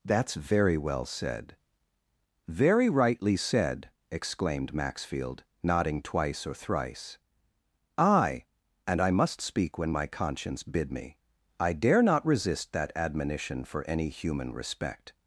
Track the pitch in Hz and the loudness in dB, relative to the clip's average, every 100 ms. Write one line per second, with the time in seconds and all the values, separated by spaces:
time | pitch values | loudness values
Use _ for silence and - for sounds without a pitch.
0 | 95 107 127 85 73 104 101 80 76 67 | 2 0 0 -6 2 4 4 4 0 -4
1 | 64 - 67 57 - - _ _ _ _ | -6 -6 -6 -6 -10 -20 _ _ _ _
2 | _ _ _ _ - 82 147 226 254 139 | _ _ _ _ -10 2 4 6 4 4
3 | 120 120 101 95 - 123 78 64 - _ | 4 4 2 2 2 2 2 -2 -10 _
4 | _ 82 - - 87 71 67 73 69 - | _ -8 -8 -2 -2 -2 -2 -2 -4 -6
5 | - 69 64 65 _ _ 87 87 78 73 | -8 -6 -6 -8 _ _ 2 2 2 -2
6 | - 90 76 71 - 67 - 85 64 - | -2 -2 0 -2 -8 -8 -4 -2 -4 -10
7 | - - _ _ _ _ _ _ _ - | -16 -18 _ _ _ _ _ _ _ 2
8 | 185 196 92 64 _ _ _ _ - 90 | 6 6 4 -2 _ _ _ _ -2 2
9 | 92 92 165 - - 110 87 - 82 80 | 4 4 2 -2 -4 -2 -2 -2 -2 0
10 | 73 - 85 65 - 67 - 85 71 64 | -4 -4 -4 -4 -6 -8 -4 -4 -2 -6
11 | 64 _ _ _ _ _ 87 80 113 208 | -10 _ _ _ _ _ -2 2 4 6
12 | 226 151 160 131 98 76 - 90 76 - | 4 4 2 0 0 -2 -4 -6 -4 -2
13 | 82 76 71 73 - 65 65 78 71 82 | -2 -2 -2 -4 -4 -8 -6 -8 -4 -2
14 | 78 - 85 73 64 57 - - 73 - | -2 -4 -4 -4 -6 -8 -10 -8 -8 -10
15 | - _ | -20 _